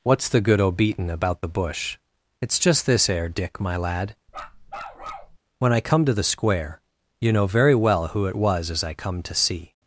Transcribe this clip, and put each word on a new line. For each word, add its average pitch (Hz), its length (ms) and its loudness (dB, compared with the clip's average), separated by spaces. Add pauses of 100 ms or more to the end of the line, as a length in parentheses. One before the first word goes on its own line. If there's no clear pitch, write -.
What's - 260 2
the 120 120 4
good 104 180 4
o' 98 120 4
beatin' 95 400 0
about 87 300 -2
the 90 60 -6
bush? 85 520 -6 (420)
It's - 160 -2
just - 300 2
this 120 200 4
'ere, 85 220 -2
Dick, 87 300 -6
my 90 180 -2
lad. 87 380 -4 (1400)
When 123 140 2
I 117 80 2
come 156 260 2
to 131 80 2
the 101 80 0
Square, 85 580 -2 (400)
you 113 120 2
know 104 160 4
very 123 260 4
well 104 340 2
who 101 180 -2
it 92 100 -4
was 92 340 0
as 80 140 -4
I 78 100 -6
come 92 300 -6
to - 100 -12
see. - 400 -4 (120)